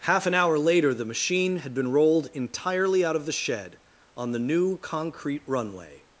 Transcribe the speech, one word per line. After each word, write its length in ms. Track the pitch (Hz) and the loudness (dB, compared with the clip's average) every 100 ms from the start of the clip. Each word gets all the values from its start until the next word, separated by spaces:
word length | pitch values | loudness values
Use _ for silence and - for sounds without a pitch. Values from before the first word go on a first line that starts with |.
Half 200 | - 185 | 2 2
an 80 | 185 | 2
hour 240 | 180 180 151 | 2 2 4
later 380 | 156 175 147 | 4 4 4
the 100 | 117 | 0
machine 520 | 113 117 - 180 185 180 | -4 -4 -2 0 0 -2
had 180 | 131 | -4
been 160 | 127 127 | -4 0
rolled 400 | 139 156 160 139 | 4 6 4 0
entirely 720 | 143 123 - 185 185 190 190 | -6 -6 -4 -4 0 2 2
out 100 | 170 | 2
of 120 | 160 147 | 0 -2
the 40 | |
shed, 460 | 147 - 113 92 - _ _ _ - | -4 -2 -4 -8 -18 _ _ _ -8
on 140 | 123 | -4
the 80 | 120 | -2
new 400 | 120 165 185 185 | 0 0 0 -2
concrete 640 | - 156 160 - 147 143 | -6 -6 -6 -6 -6 -6
runway. 600 | - 131 110 92 80 71 _ _ | -2 -4 -4 -10 -16 -20 _ _